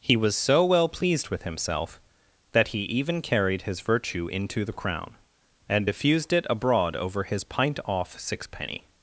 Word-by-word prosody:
He 125 - +6
was 110 -2 +2
so 140 +10 +5
well 175 -2 +5
pleased 170 -3 0
with 95 -1 -5
himself, 80 -3 -4 0.5
that 115 -1 +5
he 110 - -3
even 135 - -1
carried 95 - +1
his 95 -3 -5
virtue 100 -4 -1
into 100 +4 -3
The - - -6
Crown, - - -5 0.5
and 105 0 +2
diffused 150 - +2
it 175 -1 +3
abroad 120 -7 +2
over 95 +2 -3
his 100 -2 -4
pint 140 +3 0
off 95 -3 -4
sixpenny. - - -7
110 Hz, 165 wpm, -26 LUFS, 95-145 Hz, 0.5 s, He